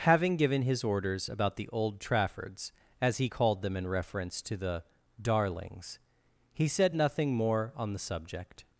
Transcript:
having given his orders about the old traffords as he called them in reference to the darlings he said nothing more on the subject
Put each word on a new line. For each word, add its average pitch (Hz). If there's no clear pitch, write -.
having 165
given 139
his 123
orders 98
about 104
the 107
old 110
traffords -
as 123
he 131
called 110
them 95
in 92
reference 92
to -
the 90
darlings 98
he 156
said 180
nothing 151
more 113
on 107
the 95
subject 87